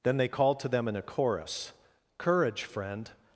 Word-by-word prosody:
Then 125 +2 +3
they 130 -1 +4
called 135 +2 +3
to 140 - -2
them 125 -3 +1
in 110 - -2
a 100 - -3
chorus: - - -2 0.4
"Courage, 170 -10 +2
friend! 100 +1 -7
125 Hz, 180 wpm, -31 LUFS, 105-135 Hz, 0.4 s, they